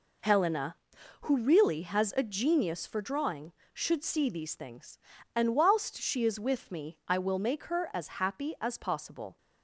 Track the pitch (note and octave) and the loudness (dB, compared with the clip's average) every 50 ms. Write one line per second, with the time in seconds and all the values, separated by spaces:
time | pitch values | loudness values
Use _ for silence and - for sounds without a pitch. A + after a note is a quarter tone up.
0 | _ _ _ _ - G#3 G#3 G3+ F3+ E3 E3 C#3+ C3+ D#3 - _ _ _ _ - | _ _ _ _ 2 4 4 6 4 2 0 0 -2 -4 -6 _ _ _ _ -20
1 | - - - _ - - C#4+ B3+ A3 B3+ D#4+ G4+ G#4+ C4 D#3 D3+ F3+ E3+ F#3 G#3 | -20 -20 -20 _ 0 2 2 2 6 6 8 8 8 6 2 -2 -4 -2 0 0
2 | A3 G3+ - - B3+ G#3+ G3 F#3 A3+ D4 E4+ D#4 G#3+ E3+ E3 - - - - G#3+ | 0 2 0 -2 -2 -2 -4 -2 2 2 4 4 2 0 -2 -4 -8 -6 -6 -6
3 | G3+ - C4+ D4 D4+ G#3+ D#3+ C#3+ D3+ F3 _ _ _ _ _ - - - - D4 | -4 -2 -4 -2 -2 -2 -4 -6 -10 -14 _ _ _ _ _ -8 0 0 0 0
4 | - - - D#4 D4 B3 E3 E3+ D#3 D#3+ - _ D3 B2+ A#2 - - - - _ | 0 -4 -2 0 0 0 0 -2 -6 -6 -8 _ -10 -12 -12 -14 -16 -18 -20 _
5 | _ - - - - _ _ A#3 A#3 A#3 A#3 C4+ D#4+ F#4 A4 G#4 - - - - | _ -20 -20 -20 -20 _ _ 2 2 2 4 4 6 6 6 4 0 -6 -8 -6
6 | - - - C4 A#3 A3+ G#3 G#3+ G3+ C4 C4+ - - - F#3 E3 C#3+ D#3 E3 _ | -6 -4 -2 0 0 0 0 0 -2 -2 -2 -2 -4 -8 -8 -6 -6 -8 -10 _
7 | _ - F#3 F#3 F#3 F#3+ F#3+ F#3+ G3+ A#3 D4 D4 - - F4 F4 F4+ - - F3+ | _ -2 -2 0 0 0 -2 0 0 -2 -2 -2 -4 -4 -2 -2 -2 -2 -4 -6
8 | E3 - - - F#3+ G3 - - - D4+ E4 _ - B3 A#3+ - - G3 E3 D3 | -6 -6 -4 -2 -2 -2 -2 -4 -6 -6 -6 _ -6 -6 -6 -4 -4 -4 -4 -4
9 | - - C#3+ C3+ A2 G2 F2 _ _ _ _ _ | -6 -14 -10 -10 -10 -10 -10 _ _ _ _ _